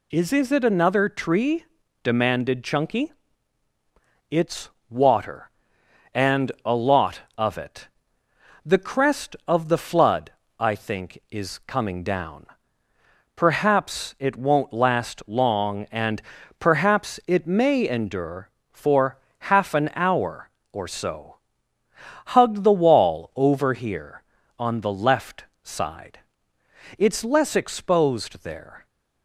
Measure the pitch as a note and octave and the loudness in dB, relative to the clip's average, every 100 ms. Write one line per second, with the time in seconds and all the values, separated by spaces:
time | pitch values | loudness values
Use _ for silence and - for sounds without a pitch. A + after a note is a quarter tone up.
0 | _ D#3 F3 C#4+ B3 C#4+ A#3 F#3 E3+ G3+ | _ -2 0 0 0 0 2 4 2 2
1 | G3+ - - F3 C4+ E4 _ _ _ _ | -2 -4 -2 0 0 -2 _ _ _ _
2 | B2 A#2+ A#2+ B2 B2+ C3 - D3 D#3+ A3+ | -2 2 2 0 -2 -4 -2 -4 -2 -4
3 | D4+ _ _ _ _ _ _ _ _ _ | -6 _ _ _ _ _ _ _ _ _
4 | _ _ _ D#3 E3 - - _ _ A#2 | _ _ _ -2 -2 -6 -16 _ _ 2
5 | C3+ A2 - - - _ _ _ _ _ | 4 4 -2 -16 -20 _ _ _ _ _
6 | _ B2+ C3+ C#3 C3 - - A#2+ A#2+ C#3 | _ 0 2 2 -2 -4 -2 0 4 4
7 | F#2+ - - - A2 F2 D2 - - _ | 2 -6 -18 -4 -4 -4 -14 -18 -20 _
8 | _ _ _ _ _ - D3 F#3 - - | _ _ _ _ _ -20 -2 -2 0 0
9 | C#4+ C#4 - - - E3+ D#3+ E3 - E3+ | 0 0 -8 -12 -2 -2 0 -4 0 4
10 | C3 E2+ - _ _ - A2+ G#2 - G2 | 4 2 -6 _ _ -4 -2 -2 -6 -8
11 | F2+ - _ G#2+ F#2+ - - C3+ G#2+ F2+ | -8 -16 _ -10 -10 -12 -8 -6 -4 -6
12 | F2 F#2+ D#2+ D2 - _ _ _ _ _ | -6 -6 -8 -16 -20 _ _ _ _ _
13 | _ _ _ - E3+ C#3 G#3 G3+ - - | _ _ _ 2 2 4 2 0 -2 -12
14 | - - C3+ A#2 C3 C#3+ - A2+ B2+ A#2+ | -12 -6 -6 -4 0 0 0 0 0 0
15 | A2+ - - A2+ B2+ G#2 G#2 G2+ G#2 A2+ | -4 -14 -6 0 0 0 -2 -4 -8 -4
16 | A2+ G#2+ - - - _ E3 D#3 G3 G#3 | -2 -4 -10 -20 -20 _ 0 2 2 0
17 | - - - F3+ E3 G3 C4+ C#4 A3 A#2+ | -2 -14 -2 -2 0 0 2 0 -2 -2
18 | G#2 G2 E2 F2 F#2+ _ _ - D3 C#3 | -4 -6 -8 -10 -16 _ _ -4 2 2
19 | C3 - _ _ - G3 F#3 D3+ D3+ - | 2 -4 _ _ 2 2 4 -2 -2 -2
20 | F#3 E3+ F2+ - - _ _ G#2 F2 - | -2 0 -4 -8 -20 _ _ -10 -10 -6
21 | F#2+ D#2 D2 - _ _ _ _ _ _ | -8 -8 -16 -20 _ _ _ _ _ _
22 | - - - B3+ A#3+ G#3 G3+ G3 E3 C#3+ | -20 -20 2 4 4 4 2 4 6 6
23 | F2+ D#2+ E2 - C#3 C3+ C#3 A2+ A#2 F2 | 6 -2 -12 0 2 2 0 -2 -6 -8
24 | D2 - _ _ _ _ A#2 A#2 G#2 G2 | -10 -20 _ _ _ _ -4 -2 -4 -2
25 | A#2 B2+ - - - _ - - D#2+ - | 0 0 -2 -20 -20 _ -14 -6 -6 -6
26 | - - _ _ _ _ _ _ - - | -20 -20 _ _ _ _ _ _ -20 -2
27 | G#3 - A3+ D4+ D4 G3+ - - - E3+ | 0 0 0 0 2 -2 -4 -12 0 2
28 | D3 A#2 - A2 E2+ D#2+ - - _ _ | 2 0 -8 -12 -12 -12 -14 -20 _ _
29 | _ _ | _ _